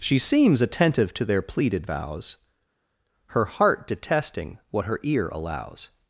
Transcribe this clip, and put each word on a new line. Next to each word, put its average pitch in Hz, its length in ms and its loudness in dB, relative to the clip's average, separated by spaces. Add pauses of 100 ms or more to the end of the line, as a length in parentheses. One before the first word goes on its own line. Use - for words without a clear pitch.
She - 160 2
seems 190 460 4
attentive 127 500 2
to - 120 -4
their 98 180 0
pleaded 98 420 -2
vows, 76 540 -8 (880)
Her 113 180 0
heart - 420 2
detesting - 720 -4 (140)
what 104 140 -2
her 110 180 -4
ear 139 240 -2
allows. 78 640 -10 (200)